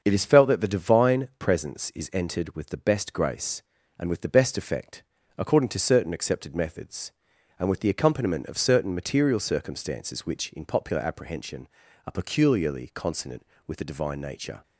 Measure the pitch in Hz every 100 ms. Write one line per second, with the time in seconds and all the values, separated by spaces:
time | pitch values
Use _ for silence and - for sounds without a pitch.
0 | 104 98 - 143 135 101 101 98 - 113
1 | 123 131 131 _ - 85 76 - - -
2 | 78 92 85 - 80 78 76 73 - 104
3 | - - 76 62 - - _ _ _ -
4 | 87 85 80 127 131 - - 69 - -
5 | _ _ _ - - 151 127 - - 127
6 | - 85 - 87 76 80 80 - - -
7 | - _ _ _ _ _ 92 92 104 92
8 | 156 147 117 78 - - - 127 98 90
9 | - 139 143 110 - 76 - 67 - 64
10 | - 65 - 73 - 78 80 - - 80
11 | 76 - 67 80 - 67 - _ _ _
12 | - - - - 151 113 78 65 64 -
13 | 87 78 - 62 _ _ - 78 78 71
14 | 73 71 71 - - 52 _